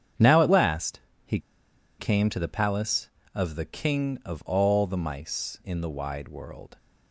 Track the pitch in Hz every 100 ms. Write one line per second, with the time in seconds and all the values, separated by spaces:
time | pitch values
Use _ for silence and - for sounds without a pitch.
0 | _ - 113 160 139 190 104 78 - -
1 | _ _ _ 110 _ _ _ _ _ _
2 | - 104 104 - 85 - 104 101 107 -
3 | - _ _ - 87 76 80 - 156 143
4 | 139 - - 80 - 95 101 104 98 92
5 | 80 69 - - - - - 87 82 71
6 | 71 71 71 71 69 76 - - _ _
7 | _